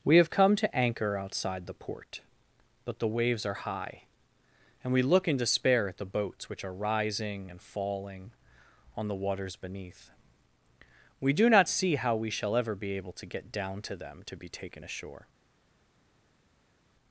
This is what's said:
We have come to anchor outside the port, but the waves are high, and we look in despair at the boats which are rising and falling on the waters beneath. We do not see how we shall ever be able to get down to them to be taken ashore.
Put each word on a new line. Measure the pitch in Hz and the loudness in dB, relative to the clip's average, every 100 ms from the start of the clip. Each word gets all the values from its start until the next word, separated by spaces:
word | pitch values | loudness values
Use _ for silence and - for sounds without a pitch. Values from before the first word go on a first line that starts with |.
We | 139 170 | 8 8
have | 170 | 8
come | - 196 | 6 6
to | 208 - - | 6 2 2
anchor | 123 120 104 | 2 2 0
outside | 101 98 - - 92 90 | 0 -4 -4 -4 -4 -8
the | |
port, | - - - - - _ _ _ _ _ _ | -10 -8 -10 -12 -20 _ _ _ _ _ _
but | - 113 | -10 -2
the | 110 | 0
waves | 117 120 117 | 2 2 2
are | 104 98 110 | -2 -4 -4
high, | 98 92 - _ _ _ _ _ _ _ _ | -4 -6 -10 _ _ _ _ _ _ _ _
and | 127 | 0
we | 127 | 2
look | 127 185 185 | 6 4 4
in | 135 | 0
despair | 120 - 131 123 101 | 0 2 4 4 2
at | - | -4
the | 98 | -4
boats | 107 101 - - | -2 -2 -6 -12
which | 101 | -8
are | 95 | -8
rising | 92 104 110 107 104 107 101 95 | -4 -2 0 -2 -2 -4 -6 -10
and | 90 | -14
falling | - 104 98 98 98 95 95 _ _ - - _ - | -10 -6 -4 -4 -6 -12 -14 _ _ -20 -20 _ -12
on | - 104 | -6 -4
the | |
waters | 98 98 98 95 - | -2 0 -2 -4 -8
beneath. | 92 98 90 - - - _ _ _ _ _ _ - - - _ | -10 -8 -12 -16 -20 -20 _ _ _ _ _ _ -20 -20 -20 _
We | 135 | 0
do | 151 233 | 4 6
not | 220 175 | 6 4
see | - 190 139 | 0 0 0
how | 123 | 0
we | 113 110 | 0 0
shall | - 104 117 | -2 0 2
ever | 113 98 | 0 -4
be | 101 98 | -4 -4
able | 92 | -6
to | - 95 | -12 -10
get | 98 98 | -10 -6
down | 104 95 98 | -6 -4 -6
to | - 95 | -8 -8
them | 78 76 - | -8 -12 -14
to | 92 | -12
be | 87 | -12
taken | - 90 - | -12 -12 -12
ashore. | - - 78 69 - _ _ _ _ _ _ _ _ _ _ _ _ _ _ _ _ _ _ | -12 -10 -10 -14 -18 _ _ _ _ _ _ _ _ _ _ _ _ _ _ _ _ _ _